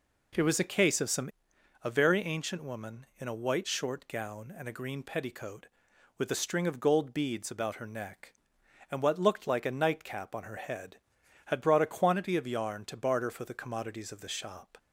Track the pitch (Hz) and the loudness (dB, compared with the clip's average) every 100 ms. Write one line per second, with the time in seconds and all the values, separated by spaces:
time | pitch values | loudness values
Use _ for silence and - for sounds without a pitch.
0 | _ _ _ - 156 160 180 - 185 - | _ _ _ 2 4 4 2 4 4 4
1 | 131 - 127 _ _ _ _ _ 120 120 | 0 -2 -4 _ _ _ _ _ 0 4
2 | 151 190 180 160 - 175 147 117 110 117 | 6 4 0 -4 -4 -8 -8 -8 -10 -12
3 | 127 _ 127 113 123 143 - - 131 135 | -18 _ -6 -2 0 0 0 -2 -2 -6
4 | - 113 107 107 117 185 123 117 127 139 | -6 -6 -6 -8 -12 -10 -10 -8 -6 -6
5 | 131 165 123 - 104 101 - _ _ _ | -4 -4 -4 -8 -12 -12 -18 _ _ _
6 | _ _ 131 - - 175 175 131 147 151 | _ _ -2 -2 0 0 0 2 4 4
7 | 139 151 143 110 - 113 110 - 110 110 | 2 -2 -2 -2 -6 -4 -4 -6 -10 -8
8 | 98 - - _ _ _ _ _ - 139 | -10 -12 -20 _ _ _ _ _ -8 2
9 | 143 165 196 - - 123 127 131 160 156 | 4 6 4 4 0 2 0 2 2 2
10 | - 107 92 113 101 110 - 110 92 - | -6 -8 -8 -10 -8 -10 -6 -8 -10 -20
11 | _ _ _ - - 139 156 151 156 - | _ _ _ -20 -4 2 6 6 6 4
12 | 180 185 185 175 127 120 110 104 104 117 | 4 4 2 -2 0 -2 -2 -4 -10 -2
13 | 131 127 120 - 120 123 123 113 113 110 | 2 2 0 -6 -10 -10 -6 -6 -6 -8
14 | 104 104 98 - 107 92 - - _ | -10 -12 -8 -8 -8 -14 -18 -20 _